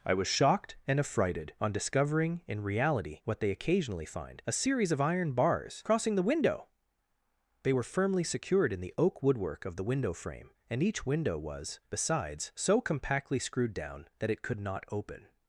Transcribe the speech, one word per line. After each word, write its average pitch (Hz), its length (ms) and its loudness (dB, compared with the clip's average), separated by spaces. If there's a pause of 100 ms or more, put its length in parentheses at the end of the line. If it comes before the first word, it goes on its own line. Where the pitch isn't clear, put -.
I 95 120 2
was 95 120 0
shocked - 500 2 (100)
and 139 120 2
affrighted 90 640 0
on 107 100 0
discovering 151 760 0
in 104 160 -4
reality 101 600 0
what 110 160 -2
they 104 120 2
occasionally 113 560 0
find 65 400 -10
a 117 40 -2
series 247 400 2
of 139 100 2
iron 165 320 0
bars 127 520 0
crossing 220 300 2
the 185 120 2
window! 254 420 2 (920)
They 135 100 2
were 127 140 4
firmly 185 400 2
secured 165 480 2
in 92 80 -2
the 90 160 -6
oak - 260 2
woodwork 101 440 2
of 85 100 -6
the 95 80 -4
window 120 300 0
frame, 62 380 -10 (180)
and 127 120 -2
each 202 240 0
window 131 320 0
was, 73 520 -8
besides, 95 680 -4
so 208 240 2
compactly 139 600 -2
screwed 117 340 -2
down 71 320 -8 (140)
that 110 100 0
it 107 120 -2
could 104 200 -6
not 98 260 -6
open. 104 400 -8 (200)